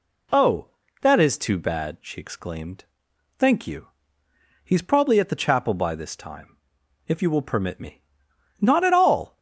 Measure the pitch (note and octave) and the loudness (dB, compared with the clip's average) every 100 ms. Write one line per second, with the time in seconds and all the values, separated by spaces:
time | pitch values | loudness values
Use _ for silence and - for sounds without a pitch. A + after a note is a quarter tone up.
0 | _ _ _ C#4 G#3+ E2+ - _ _ _ | _ _ _ 2 2 0 -8 _ _ _
1 | C4+ C4+ D3+ - - F#2 E2 D#2+ D2+ D2+ | 2 4 2 0 -2 -2 -2 -4 -6 -10
2 | - - - - F2 D#2+ D#2+ G2 _ _ | -14 -14 -14 -12 -10 -10 -10 -14 _ _
3 | _ _ _ _ C4 A3+ - - - _ | _ _ _ _ 0 0 -4 -12 -14 _
4 | _ _ _ _ _ _ _ F3+ - C#4+ | _ _ _ _ _ _ _ -2 2 0
5 | C#4+ G#3+ F#3+ - - C3 A#2 F#2 F2 D#2+ | 4 2 2 -4 0 0 0 -2 -4 -4
6 | D#2 - F2 D#2 D2+ _ _ _ _ _ | -10 -14 -16 -16 -20 _ _ _ _ _
7 | - E3 F3 D3+ C3 A2 F#2 - - _ | -6 -2 0 -2 -2 -2 -2 -6 -16 _
8 | _ _ _ _ _ _ G#3 D#4+ F#4 F4+ | _ _ _ _ _ _ 2 2 4 4
9 | F#4 C#3+ D#2+ _ | 4 2 -4 _